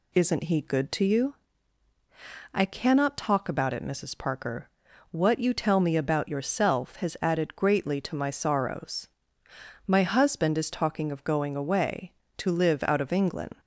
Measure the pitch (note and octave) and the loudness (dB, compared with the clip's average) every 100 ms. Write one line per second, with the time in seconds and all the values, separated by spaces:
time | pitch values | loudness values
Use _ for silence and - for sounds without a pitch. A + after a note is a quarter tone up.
0 | _ F3+ E3+ D#3+ D#3 D#3+ - C3+ C#3 - | _ 2 2 0 0 -2 2 -2 -2 0
1 | G3 A3 C4+ - _ _ _ _ _ _ | 2 2 0 -4 _ _ _ _ _ _
2 | _ - - - - - G3 - B3 C4 | _ -20 -20 -18 -8 -2 -2 2 4 4
3 | C#4+ - - G3 - C#3 C3+ B2 C#3 C#3 | 4 -2 0 0 0 -2 -2 -2 -6 -8
4 | C3 - C3+ C3 B2 A#2 - _ _ - | -8 -6 -6 -4 -6 -6 -10 _ _ -20
5 | _ D#3+ F#3+ A#3 A#3+ B3 A3+ G3 F3 D#3+ | _ 0 2 2 0 0 2 4 4 2
6 | C#3+ D#3 - C#3+ - - G#3 C3 - - | 0 -2 -2 -6 -6 0 2 2 -2 -6
7 | F3 - E3 D#3+ D#3 - F#3+ G3+ - C#3+ | -6 -2 -2 0 -4 0 2 2 0 -4
8 | - D3 C#3+ - D#3 C#3+ B2+ - - - | -4 -6 -4 -4 -2 0 -2 -6 -10 -10
9 | - _ _ _ _ - - - - F#3+ | -12 _ _ _ _ -20 -20 -12 0 2
10 | F3+ G#3+ A3+ - D#3 D#3 D#3 - D#3 - | 4 4 2 2 0 0 -2 -2 -2 -2
11 | D3+ C#3 - D3+ C#3+ C#3+ C#3+ G3 D#3 - | -6 -4 -2 -2 -2 -4 -2 0 0 -4
12 | F3+ _ _ - F#3 E3+ F3+ D3 - D3 | -12 _ _ -6 -2 2 4 2 0 0
13 | C3+ F#3 F#3+ - - - | 0 0 0 -2 -10 -12